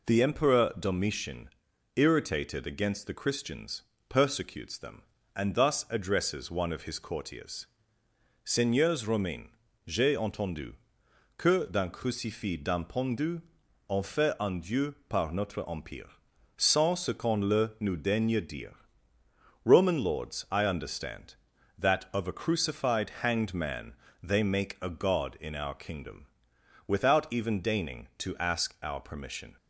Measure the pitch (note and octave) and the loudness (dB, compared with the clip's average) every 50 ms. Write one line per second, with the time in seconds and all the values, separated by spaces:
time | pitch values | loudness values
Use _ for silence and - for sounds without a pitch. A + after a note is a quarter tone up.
0 | _ - A#2 A2+ B2 C#3+ D3 - D#3 C#3+ B2+ A#2+ A2+ - - F2+ E2+ G2 F#2 F2+ | _ 4 4 6 4 4 2 2 4 6 6 6 6 4 0 -2 -2 0 0 2
1 | G2 G#2+ G#2 - - - C2 A#1+ A1+ - _ _ _ _ _ _ _ _ _ B2 | 0 0 -2 -2 -6 -8 -10 -12 -14 -18 _ _ _ _ _ _ _ _ _ 4
2 | C#3+ D#3+ E3 D3+ - - - D2+ C#2 - - C#2 B1+ D#2 C#2+ D#2 G2+ G#2 G2+ - | 4 6 4 4 0 0 -2 -2 -2 -4 -6 -6 -6 -6 -4 -2 -2 -2 -2 -4
3 | - - - - - C#3 C3+ - - - D2 A1+ G#2+ - - - _ _ _ _ | -6 -10 -10 -4 -4 -4 -4 -4 -8 -10 -12 -12 -10 -12 -12 -14 _ _ _ _
4 | _ _ - C3 C#3+ C3+ C#3 - - - - - A#1 - - - - A#1 - - | _ _ 4 4 4 4 0 -6 -8 -8 -10 -12 -12 -12 -12 -12 -12 -14 -16 -18
5 | _ _ _ _ _ _ _ G2 G2+ G2+ F2 A2+ C3 D3 D3 - - _ A#2 A2 | _ _ _ _ _ _ _ -2 -2 0 4 4 4 4 4 -2 -6 _ -4 -4
6 | F#2 F#2 G2+ F2+ - - - C#2 - - E2+ F2 F2 E2+ D#2+ D2 - - D#2 - | 0 2 2 2 2 0 -6 -8 -10 -6 -2 -2 -2 -2 -2 -6 -6 -10 -10 -10
7 | - - F2 D2+ - - - A1 - - - - - _ _ _ _ _ _ _ | -6 -6 -6 -6 -6 -8 -14 -14 -14 -12 -14 -14 -14 _ _ _ _ _ _ _
8 | _ _ _ _ _ _ _ _ _ - - B2 A#2+ A#2+ A#2 C3+ D#3 E3+ E3+ C3+ | _ _ _ _ _ _ _ _ _ -2 0 2 2 4 4 4 4 4 2 0
9 | A2 G#2 A2+ G#2+ G2 F2 C#2 A#1 A1+ - _ _ _ _ _ _ _ F2+ D#2+ G2 | 0 0 0 2 2 0 -2 -6 -10 -16 _ _ _ _ _ _ _ -4 0 2
10 | B2+ C#3+ C#3+ F#2 A2 G#2 - - G#2 F#2 E2+ D2+ C2+ A1+ G#1+ - _ _ _ _ | 4 4 4 2 0 -2 -2 -2 -2 -2 -2 -6 -6 -10 -12 -18 _ _ _ _
11 | _ _ _ _ _ _ _ - - E3+ F#3 F#3 D#3+ - F2+ G2+ F#2+ F2+ - - | _ _ _ _ _ _ _ 2 4 4 4 4 0 0 0 0 0 0 -4 -4
12 | - B2+ A#2+ - - A2 G2+ - - G2+ F2 D2+ C#2+ F#2+ F2+ F2 E2 - - B2+ | -4 -4 -4 -2 -6 -8 -8 -4 -4 -2 -2 -2 0 -2 -2 -2 -2 -4 -4 -2
13 | C3 C3 A#2+ A2+ D3 E3 F3 E3 - - _ _ _ _ _ _ _ - G2 G2 | -2 -2 -2 -2 -2 -4 -4 -6 -10 -16 _ _ _ _ _ _ _ -2 -2 -2
14 | - - - D3+ D3+ D3+ - - G#2 G2+ F#2 F2 D#2+ F2+ A2+ C3+ C#3+ D3 C#3+ _ | -2 -2 0 0 2 2 0 0 -2 -2 -2 -4 -4 -2 -2 -2 -2 -2 -6 _
15 | _ _ - G2 E2 D#2 D#2+ F#2+ G#2 - - G#2 - - E2+ D#2 - - - B1 | _ _ 0 0 0 0 -2 -4 -4 -4 -4 -8 -6 -4 -6 -8 -8 -10 -14 -14
16 | - - - _ _ _ _ _ _ _ _ - - - - D3+ D#3 E3+ F3+ F3 | -14 -16 -20 _ _ _ _ _ _ _ _ -2 0 2 4 4 4 2 0 -2
17 | - - A2 - - A#2 A2 G#2 G2+ G2 G#2 G#2+ A2 A2+ - - G#2+ G2+ F#2 E2 | -2 -4 -4 -2 0 0 2 2 2 4 4 4 4 0 -2 -2 -2 -2 -2 0
18 | C#2+ F#2+ G2+ A2 A2 A2+ A2+ G#2+ E2+ - D2+ C2+ A1 G1+ - - - _ _ _ | 0 0 2 2 2 2 0 0 -2 -4 -10 -10 -10 -12 -16 -20 -20 _ _ _
19 | _ _ _ _ _ _ _ _ _ - _ _ _ A2 C3 F3 F#3+ F#3 F3 D3 | _ _ _ _ _ _ _ _ _ -20 _ _ _ 10 10 10 10 6 4 2
20 | G#2+ F2 D2+ C2 A#1+ A#1+ - - - _ F#2+ G2+ G#2 G2+ F2+ D#2+ C#2 C2 - - | 2 0 0 0 -4 -6 -10 -12 -8 _ 0 2 2 2 0 -2 -4 -6 -8 -8
21 | D2+ B1+ A1 G1+ - - - _ _ _ _ _ _ _ _ - - F#2+ F#2+ F#2 | -8 -8 -10 -12 -16 -20 -20 _ _ _ _ _ _ _ _ 0 2 2 2 2
22 | - - - G2 F2 F2+ F2 - - - E3+ D#3+ - - C#3+ - - B2+ A#2 A2 | -2 -4 -4 -4 -4 -4 -8 -4 -2 0 0 0 0 -4 -4 -2 0 0 2 0
23 | G#2 - - - - A#2+ A#2 A2+ A2 G2 F#2 F2 D#2 D2 C2 A#1+ A1+ A1+ A1 _ | 0 -4 -6 -4 -2 0 2 2 0 0 -2 -2 -2 -2 -4 -6 -8 -14 -18 _
24 | - - _ _ - E2+ G2+ G#2 A2 G2 F#2+ G2 G2 F#2+ - - - F#2 E2+ - | -20 -20 _ _ -2 0 2 2 4 4 2 2 0 -2 -6 -8 -6 -8 -6 -2
25 | - F#2+ F#2 D#2+ C#2+ C2+ C2+ - - D#2 D2+ D2 D2 C#2 C2+ - - - E2 D2 | 0 2 2 2 0 -4 -8 -10 -10 -8 -6 -6 -6 -6 -8 -10 -10 -10 -10 -10
26 | C2 - G1+ - - _ _ _ _ _ _ _ _ _ _ - _ - G2 G2 | -10 -12 -14 -16 -20 _ _ _ _ _ _ _ _ _ _ -20 _ 0 0 4
27 | - C3 D3 D#3 D3 - A#2+ A#2+ G#2 A2+ G#2+ F#2+ E2+ A2+ A2 G#2+ E2+ C#2 B1 A#1 | 6 6 6 4 2 0 -4 -2 0 0 -2 0 0 0 0 0 -2 -4 -8 -12
28 | A1 - _ - - F#2+ F2 - F2 F2 E2+ - - - - _ - D2+ D2 C#2 | -16 -18 _ -8 -6 -6 -4 -2 0 -2 0 -2 -2 -6 -6 _ -8 -6 -6 -6
29 | - - D#2+ D2 C2+ C2 - - - G#1 G1+ - _ | -8 -10 -10 -10 -10 -10 -10 -12 -12 -14 -18 -20 _